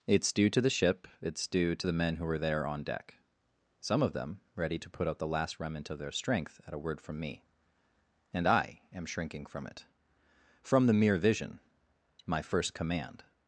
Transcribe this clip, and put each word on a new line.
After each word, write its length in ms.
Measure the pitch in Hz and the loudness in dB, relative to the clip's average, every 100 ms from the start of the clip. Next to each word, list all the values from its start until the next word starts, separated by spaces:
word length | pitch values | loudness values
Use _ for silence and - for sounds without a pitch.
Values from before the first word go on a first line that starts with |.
| - | 4
It's 260 | 101 - | 2 4
due 160 | - 104 | 4 4
to 120 | 127 | 4
the 80 | 127 | 2
ship, 380 | - 90 95 - _ | 4 2 2 -8 _
it's 260 | 120 78 - | -8 -6 -2
due 280 | 92 87 | 2 2
to 120 | 85 | 2
the 80 | 90 | 0
men 240 | 85 85 82 | 0 0 -2
who 80 | |
were 140 | 82 80 | -2 -2
there 280 | 78 78 73 | 0 0 -2
on 160 | 73 | -6
deck 360 | 71 58 - _ _ _ _ _ _ _ | -6 -8 -10 _ _ _ _ _ _ _
some 220 | - 127 | -2 0
of 100 | 117 | 0
them, 280 | 69 67 95 _ | -2 -8 -10 _
ready 220 | - 80 82 | -4 -4 -4
to 100 | - | -8
put 180 | - 80 | -4 -4
out 120 | 78 | -2
the 80 | 80 | -2
last 320 | 78 78 - | -2 -2 -6
remnant 300 | 80 78 76 | -8 -8 -8
of 100 | 76 | -8
their 120 | 73 | -6
strength 500 | - - 113 76 - - | -6 -2 -2 -4 -14 -12
at 60 | |
a 60 | 78 | -6
word 220 | 80 76 | -6 -6
from 180 | - 78 | -8 -8
me. 240 | 78 - _ _ _ _ _ _ _ _ _ | -8 -10 _ _ _ _ _ _ _ _ _
And 140 | 92 87 | 0 4
I 340 | 107 - - _ | 4 2 -12 _
am 120 | 92 | -12
shrinking 420 | 82 - 80 76 73 | -8 -6 -6 -8 -10
from 200 | 73 64 | -12 -12
it. 180 | - - _ _ _ _ _ _ _ | -14 -20 _ _ _ _ _ _ _
From 240 | - 135 123 | 2 4 6
the 60 | |
mere 240 | 107 107 95 | 6 6 6
vision. 440 | 101 104 - - _ _ _ _ _ _ - | 4 2 -4 -12 _ _ _ _ _ _ -4
My 160 | 80 | -4
first 320 | - 92 82 | 0 -2 -2
command. 480 | - 82 85 60 - - _ | -4 -4 -2 -4 -14 -20 _